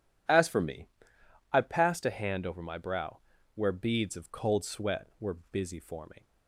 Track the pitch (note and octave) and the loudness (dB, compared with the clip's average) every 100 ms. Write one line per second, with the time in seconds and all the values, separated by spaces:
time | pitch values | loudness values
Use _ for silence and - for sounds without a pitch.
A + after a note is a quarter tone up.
0 | _ _ - D#3+ D#3+ A2 D#2+ B1+ - _ | _ _ 6 6 6 0 0 -4 -16 _
1 | - _ - - _ C3+ - - E3+ E3+ | -20 _ -20 -20 _ 2 2 2 2 2
2 | B2+ - G2+ F#2+ F2+ E2 E2 E2+ F2+ F#2 | -4 -2 -4 -2 -4 -8 -10 -8 -4 -4
3 | D#2 - _ _ _ - G#2 F#2+ A#2 A#2 | -4 -10 _ _ _ 0 0 0 0 0
4 | G#2 F2 - - A2 G#2 - - G#2 F#2 | 0 -4 -12 -4 2 2 0 -4 -2 -2
5 | - _ G#2 E2+ - G2 F2+ E2+ - E2 | -6 _ -6 -6 -6 -4 -4 -8 -10 -12
6 | D#2 - _ _ | -12 -20 _ _